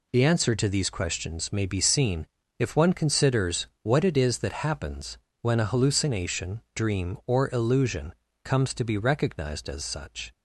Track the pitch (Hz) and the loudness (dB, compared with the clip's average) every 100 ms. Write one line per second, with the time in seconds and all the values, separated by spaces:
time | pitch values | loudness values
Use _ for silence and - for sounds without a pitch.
0 | _ 123 135 170 - 110 107 98 90 - | _ 2 4 4 2 2 2 0 -2 -2
1 | 87 - - 82 - 101 98 95 - - | -4 -4 -6 -6 -4 -2 -2 0 0 2
2 | 123 82 78 _ _ _ 117 - 175 180 | 0 -2 -8 _ _ _ 0 4 2 2
3 | 151 - 139 120 92 104 - _ 107 131 | 0 2 2 2 0 -2 -8 _ 2 2
4 | 190 139 127 - 101 - 151 151 76 73 | 4 2 2 0 -4 -4 -4 -4 -6 -8
5 | - - _ _ 117 117 107 123 139 139 | -10 -14 _ _ 0 0 2 2 2 2
6 | 156 107 87 - 90 110 _ - 113 98 | 0 -2 -2 -4 -6 -8 _ -2 0 0
7 | 87 101 - 123 131 123 117 135 123 90 | -2 -6 0 0 2 0 2 2 2 -2
8 | 76 - _ _ - 135 131 - 117 104 | -8 -14 _ _ 0 2 2 0 -2 0
9 | 117 147 143 - 76 76 - 71 - 73 | 0 0 -2 -4 -6 -6 -8 -8 -8 -10
10 | - - - _ | -12 -14 -16 _